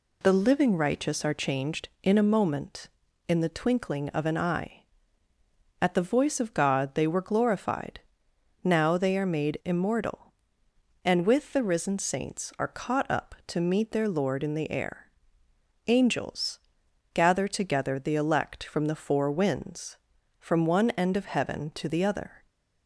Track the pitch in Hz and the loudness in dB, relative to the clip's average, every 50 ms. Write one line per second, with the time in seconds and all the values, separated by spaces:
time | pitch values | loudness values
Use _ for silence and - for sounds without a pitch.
0 | _ _ _ _ - 190 190 190 196 247 277 285 294 247 196 160 151 143 151 - | _ _ _ _ 2 4 4 4 4 4 4 4 4 2 4 2 2 0 0 -2
1 | - 156 151 - - 151 147 - - - 139 135 131 147 165 - - - _ _ | -4 -4 -4 -2 -2 -4 -2 -2 -2 -4 -2 -2 -4 -4 -6 -8 -10 -14 _ _
2 | - 185 196 214 208 208 214 220 208 170 139 143 143 - _ - - - _ _ | 2 2 4 4 4 4 2 2 2 0 0 -4 -6 -10 _ -18 -20 -20 _ _
3 | _ _ _ _ _ - 175 170 165 165 - - - 240 247 240 - - 151 143 | _ _ _ _ _ -2 0 0 0 -2 -4 -4 -2 0 0 0 -2 -6 -6 -6
4 | 147 143 - 156 151 160 160 165 170 175 160 151 - - - - _ _ _ _ | -6 -4 -4 -2 -2 -2 -2 0 -2 -2 -2 -4 -6 -10 -16 -20 _ _ _ _
5 | _ _ _ _ _ _ _ _ _ _ _ _ _ _ _ _ 175 180 - 185 | _ _ _ _ _ _ _ _ _ _ _ _ _ _ _ _ -2 0 0 0
6 | 175 185 - 247 277 302 - - 240 220 _ - 143 139 135 135 143 139 - - | -2 2 2 2 2 2 0 -2 -6 -2 _ 2 2 4 4 2 0 -2 0 0
7 | 156 160 165 185 185 - 208 220 240 240 202 180 - - - - - - _ - | 0 2 0 -2 -2 0 0 2 2 2 0 -2 -2 -6 -6 -6 -8 -12 _ -18
8 | _ _ _ _ _ _ _ _ _ _ _ _ - 180 175 160 156 156 170 180 | _ _ _ _ _ _ _ _ _ _ _ _ 2 2 4 4 4 2 2 2
9 | 190 190 190 196 196 185 165 151 147 151 - - _ 180 175 175 180 202 233 226 | 2 0 0 0 0 0 0 0 0 -2 -4 -4 _ -2 -2 0 0 0 -2 -2
10 | - - - - - _ _ _ _ _ _ _ _ _ _ _ _ _ _ _ | -2 -4 -6 -8 -18 _ _ _ _ _ _ _ _ _ _ _ _ _ _ _
11 | _ 180 180 175 170 202 247 294 - - - 277 247 196 170 170 - 196 196 196 | _ 2 4 4 6 4 4 2 2 -2 -2 -2 2 2 0 0 0 -2 -4 -4
12 | - - - 135 139 - - - - - - - 143 - - - - - 247 277 | -4 -4 -4 -4 -6 -8 -10 -10 -12 -12 -6 -6 -6 -6 -6 -10 -4 -2 -2 -2
13 | - - - - - - - - _ - - 175 170 175 185 202 220 - - 220 | 0 0 -2 -4 -4 -8 -20 -20 _ -6 -4 -2 0 2 2 0 0 0 -2 -2
14 | 220 214 175 151 139 131 131 135 151 147 151 156 156 - - 135 - - - - | -2 0 0 0 0 0 -2 -2 -2 -4 -4 -4 -4 -4 -4 -6 -6 -6 -10 -14
15 | - _ _ _ _ _ _ _ _ _ _ _ _ _ _ _ _ - 233 254 | -20 _ _ _ _ _ _ _ _ _ _ _ _ _ _ _ _ 2 4 4
16 | 254 233 - - - - - - - - - _ _ _ _ _ _ _ _ _ | 4 4 2 -2 -6 -8 -8 -8 -8 -8 -8 _ _ _ _ _ _ _ _ _
17 | _ _ _ - 170 175 185 196 196 202 - - 196 - 143 139 131 139 135 139 | _ _ _ 4 4 4 4 2 -2 -4 -4 -6 -2 0 0 -2 0 -2 -4 -4
18 | 135 156 151 151 147 156 160 139 - - - - - - - 151 151 151 156 - | -2 -2 -2 0 0 2 0 0 0 -4 -10 -18 -18 -6 -2 -2 0 0 -2 -6
19 | - - 143 143 143 143 147 160 202 196 135 - - - - - - - - _ | -2 -2 0 0 0 0 0 0 0 0 0 -2 -6 -12 -14 -16 -16 -16 -18 _
20 | _ _ _ _ _ _ _ _ - - 175 170 165 160 170 190 226 233 - - | _ _ _ _ _ _ _ _ -4 0 2 2 4 4 4 4 2 2 0 0
21 | 180 185 190 202 196 - - 151 127 - 127 - 143 156 - - - 156 160 170 | -2 0 0 -2 -4 -2 -2 -2 -2 -2 -4 -6 -8 -10 -10 -8 -6 -4 -2 0
22 | 185 202 196 - - - - - _ _ _ _ _ _ _ _ _ | 0 0 -2 -4 -10 -12 -16 -20 _ _ _ _ _ _ _ _ _